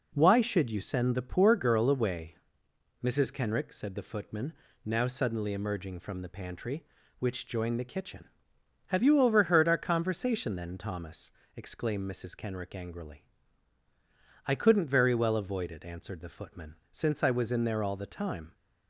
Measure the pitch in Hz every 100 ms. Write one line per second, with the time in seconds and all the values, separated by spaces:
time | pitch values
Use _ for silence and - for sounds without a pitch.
0 | _ 139 165 240 214 185 127 104 - 127
1 | 123 123 127 - 202 220 123 113 123 139
2 | 107 87 80 _ _ _ _ _ _ _
3 | 123 131 127 - 113 117 - - 101 95
4 | - 107 - 107 139 - _ _ 110 110
5 | 123 - 123 113 104 101 104 101 101 90
6 | - 92 92 - 90 90 120 156 _ _
7 | _ _ 123 123 - 117 113 117 123 190
8 | - - - _ _ _ _ _ _ 185
9 | 254 294 254 214 170 170 156 165 - 170
10 | 170 175 254 226 - 90 87 92 113 90
11 | 80 - - _ _ - - - 117 104
12 | 98 95 92 - 104 92 87 95 90 85
13 | 76 73 _ _ _ _ _ _ _ _
14 | _ _ _ - - 139 220 208 151 135
15 | 123 120 113 110 98 98 87 78 87 85
16 | - 87 85 - 95 - 76 - _ -
17 | 156 147 139 123 117 120 117 110 104 98
18 | 101 - 170 92 80 _ _ _